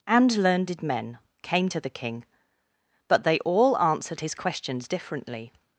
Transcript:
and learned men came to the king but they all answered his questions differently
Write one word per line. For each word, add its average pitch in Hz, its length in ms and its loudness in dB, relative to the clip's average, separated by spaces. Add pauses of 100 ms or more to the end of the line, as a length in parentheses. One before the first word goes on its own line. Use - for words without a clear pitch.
and 240 280 6
learned 185 460 2
men 120 380 -4 (240)
came 185 260 0
to 175 140 -2
the 135 80 -8
king 117 340 -8 (840)
but - 160 2
they 160 140 2
all 226 380 2
answered 160 440 -2
his 156 160 -6
questions 127 540 -6
differently 120 680 -8 (260)